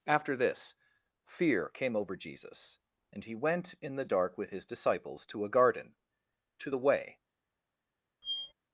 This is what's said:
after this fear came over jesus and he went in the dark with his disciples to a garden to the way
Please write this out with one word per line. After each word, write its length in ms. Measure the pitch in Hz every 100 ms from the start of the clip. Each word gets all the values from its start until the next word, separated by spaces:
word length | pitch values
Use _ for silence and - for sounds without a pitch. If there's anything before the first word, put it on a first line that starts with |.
after 300 | - 151 -
this 380 | 127 120 - - - _ _ _ _
fear 440 | _ - 170 104 76
came 260 | - 131
over 200 | 107 101
jesus 640 | 92 82 67 - - - - _ _ _
and 100 | 101
he 120 | 110
went 400 | 113 151 175 175 -
in 140 | - 135
the 80 |
dark 320 | 131 95 90 -
with 120 | 98
his 160 | 95
disciples 600 | - 120 131 101 - 71 -
to 180 | 113
a 40 | 104
garden 460 | 123 127 87 60 _ _ _ _ _ _ _
to 120 | 151
the 80 | 135
way 420 | 135 101 - - _ _ _ _ _ _ _ _ _ _ - 807 1077 _ _